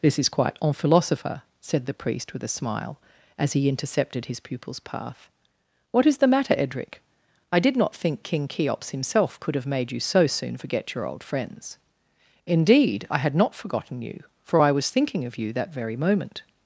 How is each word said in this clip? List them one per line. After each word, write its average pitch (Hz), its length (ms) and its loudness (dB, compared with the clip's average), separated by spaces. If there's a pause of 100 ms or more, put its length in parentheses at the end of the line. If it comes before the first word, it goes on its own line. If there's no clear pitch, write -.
This 147 140 4
is 143 120 0
quite - 340 0
en 151 100 2
philosopher' - 680 2 (160)
said 135 260 -2
the 127 80 -6
priest - 400 -6
with 120 100 -8
a 113 120 -8
smile, 113 440 -6 (380)
as 147 160 0
he 139 160 2
intercepted 135 560 -2
his 120 140 -8
pupil's - 400 -12
path. - 500 -12 (640)
What 262 160 4
is 294 100 4
the 277 100 4
matter, 262 300 2
Edric? 135 460 -6 (480)
I 180 80 4
did 254 180 4
not - 180 2
think 156 280 -2
King 147 240 -2
Cheops - 420 -4
himself 147 500 -2
could - 140 -4
have 135 140 -4
made 131 240 -2
you 120 80 -6
so 180 260 4
soon 123 320 -4
forget - 400 -6
your 113 100 -4
old 67 200 -8
friends. - 540 -8 (680)
Indeed 170 640 4
I 147 80 0
had 139 160 0
not 190 220 2
forgotten - 440 -6
you, 113 220 -10 (220)
for 160 180 4
I 147 100 6
was 139 200 0
thinking 254 340 0
of 120 140 -8
you 110 160 -2
that 127 180 -4
very 113 240 -6
moment. 175 460 0 (240)